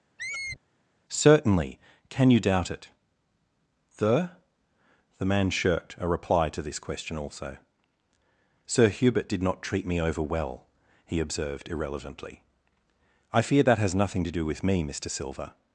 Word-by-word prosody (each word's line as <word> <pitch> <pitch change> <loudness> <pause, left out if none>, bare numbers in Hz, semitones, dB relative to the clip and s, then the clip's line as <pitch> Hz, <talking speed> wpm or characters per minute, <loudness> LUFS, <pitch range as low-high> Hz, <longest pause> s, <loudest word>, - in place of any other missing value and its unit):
"Certainly! 100 - +5 0.3
Can 130 -1 +5
you 120 -2 +8
doubt 95 -4 +1
it?" - - -11 1.1
The 120 +13 +2 0.9
The - - -4
man 100 -1 +2
shirked - - 0
a - - -6
reply - - +1
to - - -7
this - - -7
question 80 - -8
also. 75 -2 -9 1.1
"Sir 110 - +5
Hubert 125 +5 +1
did 100 -4 -3
not 95 0 -1
treat 95 -1 -3
me 85 -1 -1
over 80 0 -1
well," 75 -5 -5 0.4
he 85 - -3
observed 75 -3 -5
irrelevantly. - - -9 0.9
"I 115 0 +4
fear 140 +4 +4
that 120 -4 +5
has 100 -4 0
nothing 95 -2 0
to 85 - -6
do 85 -2 -2
with 75 +2 -5
me, 95 -2 +2
Mister 70 -3 -7
Silver." 65 0 -7
95 Hz, 140 wpm, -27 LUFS, 80-110 Hz, 1.1 s, you